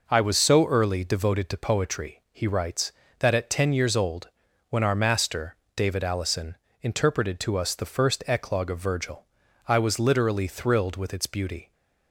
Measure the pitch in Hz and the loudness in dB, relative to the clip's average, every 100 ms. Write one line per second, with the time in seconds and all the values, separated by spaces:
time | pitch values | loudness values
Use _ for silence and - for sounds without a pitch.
0 | _ 120 104 101 - 147 160 127 107 95 | _ 2 4 2 6 6 6 2 2 0
1 | 90 104 104 98 95 95 - 107 92 - | 0 0 2 0 -2 -6 0 0 0 -6
2 | 78 - _ - 110 95 85 - - _ | -10 -14 _ -6 -2 -2 -2 -6 -8 _
3 | _ _ 127 117 - - 143 135 127 110 | _ _ 2 2 0 0 2 2 2 2
4 | 92 85 - _ _ _ _ 117 107 101 | 0 -4 -14 _ _ _ _ 0 2 2
5 | 110 113 - 85 80 - _ - 101 87 | 2 2 -2 -6 -10 -16 _ -2 -2 0
6 | 90 90 90 - 82 85 _ _ 123 - | -4 -4 -4 -4 -6 -14 _ _ -6 0
7 | 151 139 98 90 - 98 87 - 95 - | 0 0 -4 -4 -2 -2 -2 -6 -6 0
8 | 131 - - 123 - 95 92 87 95 90 | 0 0 -2 -4 -2 -4 -4 -4 -4 -4
9 | - - _ _ _ _ - 117 113 104 | -6 -12 _ _ _ _ 0 2 2 0
10 | 117 131 113 101 95 - 120 120 92 95 | 2 2 2 0 -4 -2 0 2 0 -4
11 | 95 95 - 101 95 85 - _ _ _ | -6 -6 -6 -4 -6 -6 -14 _ _ _
12 | _ | _